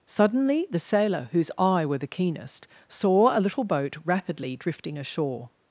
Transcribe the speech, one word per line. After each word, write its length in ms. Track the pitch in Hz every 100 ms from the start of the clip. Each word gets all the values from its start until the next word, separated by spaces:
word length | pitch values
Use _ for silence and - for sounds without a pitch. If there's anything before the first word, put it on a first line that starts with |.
| -
Suddenly, 600 | - 208 247 269 302 381
the 100 | 175
sailor, 500 | - 208 214 175 123
whose 200 | 170 160 -
eye 280 | 190 180
were 120 | 151 139
the 100 | 143
keenest, 600 | - 185 151 135 - - - _
saw 480 | - 202 190 233 226
a 20 |
little 240 | 196 -
boat 340 | 220 151 139 131
rapidly 540 | 156 185 - 156 131 127
drifting 400 | - - 160 147
ashore. 540 | 135 - 143 120 120 _ _